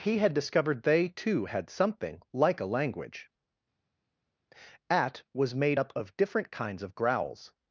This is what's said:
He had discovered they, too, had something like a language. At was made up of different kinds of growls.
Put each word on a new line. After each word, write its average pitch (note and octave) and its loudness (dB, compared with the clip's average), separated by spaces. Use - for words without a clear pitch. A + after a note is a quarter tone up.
He A3 2
had G3+ 4
discovered C#3+ 0
they, E3 4
too, F3+ -2
had F2+ -6
something F#2 -2
like D#3+ 2
a G2+ -2
language. A2 -4
At C#3+ 0
was B2+ 0
made C#3+ 2
up C3+ -4
of G#2+ -8
different G3 -2
kinds G2+ -6
of G2 -10
growls. A2 -2